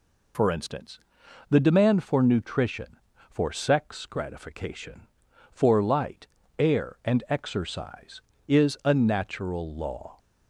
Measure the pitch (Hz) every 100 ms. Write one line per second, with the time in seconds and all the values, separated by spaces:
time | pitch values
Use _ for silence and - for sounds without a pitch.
0 | _ _ _ - 104 82 - - - -
1 | _ _ - - - 143 143 175 214 202
2 | - 139 127 120 - - 120 - - -
3 | _ _ _ - 80 - - 147 _ -
4 | - - 71 - - - 87 - - -
5 | - _ _ _ _ - 131 110 101 147
6 | - - - _ _ - 156 131 65 -
7 | - 123 - 143 - 104 85 - - -
8 | - - _ _ - 143 147 - 143 143
9 | 113 101 98 - 95 87 82 78 76 62
10 | - - _ _